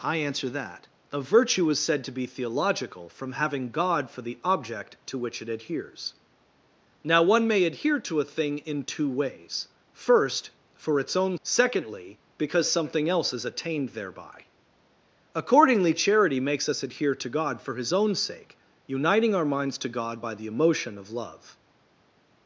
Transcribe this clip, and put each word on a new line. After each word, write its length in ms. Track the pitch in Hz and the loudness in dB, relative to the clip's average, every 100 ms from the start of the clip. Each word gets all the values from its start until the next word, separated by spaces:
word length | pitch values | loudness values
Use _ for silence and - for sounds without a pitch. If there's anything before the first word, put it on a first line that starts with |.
I 120 | 131 160 | -2 -2
answer 320 | 147 131 131 | -2 -4 -6
that, 380 | 139 104 90 - _ _ | -6 -8 -12 -20 _ _
A 80 | 143 | -8
virtue 480 | 127 214 247 - 160 | 6 6 6 2 2
is 140 | 143 | 2
said 200 | - 147 | 0 -2
to 60 | 131 | -2
be 140 | 127 | -6
theological 840 | 123 - 120 123 190 175 123 90 85 | -8 -4 -2 0 0 0 -4 -10 -16
from 240 | - 131 | -12 -10
having 360 | 123 151 143 123 | -4 -2 -2 -4
God 400 | 127 180 160 139 | -2 0 0 -2
for 120 | - | -8
the 180 | 117 123 | -10 -6
object 520 | 180 185 113 107 - - - | -2 -2 -2 -10 -10 -16 -10
to 100 | 131 | -6
which 240 | 120 - | -6 -6
it 80 | 113 | -6
adheres. 680 | 113 - 151 92 - - _ _ _ _ _ _ _ _ _ | -8 -6 -8 -8 -12 -14 _ _ _ _ _ _ _ _ _
Now 180 | 151 170 | 2 4
one 260 | 170 226 226 | 6 6 4
may 180 | 208 | 4
adhere 340 | 170 139 302 285 | 2 2 0 0
to 220 | - 156 | 0 -2
a 40 | |
thing 340 | 139 - 147 147 | -2 -2 -2 -2
in 260 | 160 147 | -4 -6
two 260 | 131 - 147 | -6 -2 -2
ways: 560 | 127 139 - 82 - - _ _ | 0 -4 -6 -10 -8 -8 _ _
first, 600 | - - 233 135 - - _ _ | -8 6 6 6 -4 -10 _ _
for 280 | _ - 143 | _ 0 0
its 160 | 131 185 | 2 0
own; 200 | 190 180 | 0 -2
secondly, 760 | - - 247 196 113 98 90 104 _ - | -2 2 2 2 -4 -12 -14 -18 _ -6
because 320 | 151 175 156 | 0 0 2
something 400 | 170 156 160 156 | -2 -2 -2 0
else 240 | 180 - | 0 -2
is 100 | 120 | -4
attained 460 | 117 - 170 156 127 | -6 -6 -6 -4 -4
thereby. 540 | 110 95 87 82 - - _ _ _ _ _ _ _ _ | -6 -10 -12 -18 -20 -20 _ _ _ _ _ _ _ _
Accordingly 600 | 165 156 269 302 226 175 | -8 6 8 8 6 4
charity 460 | 156 - 214 185 131 | 2 2 4 4 2
makes 300 | 135 147 - | 0 -2 -2
us 140 | 135 | -4
adhere 320 | 131 - 147 135 | -6 -2 -2 -2
to 140 | 127 | -4
God 300 | 139 151 120 | -4 -4 -6
for 140 | - | -8
His 180 | 120 117 | -6 0
own 220 | 185 214 | 2 2
sake, 420 | 180 - - - - _ _ - | 0 -4 -8 -18 -20 _ _ -6
uniting 480 | 135 156 214 226 | 0 2 4 4
our 120 | 190 151 | 2 0
minds 340 | 139 139 127 | 0 -2 -4
to 100 | 127 | -6
God 320 | 120 117 117 | -4 -6 -6
by 140 | 113 | -8
the 140 | 104 110 | -8 -6
emotion 500 | 113 160 160 120 101 | 2 2 2 -4 -10
of 120 | 98 | -10
love. 460 | 117 98 76 - _ _ _ _ _ _ _ _ _ | -8 -8 -14 -20 _ _ _ _ _ _ _ _ _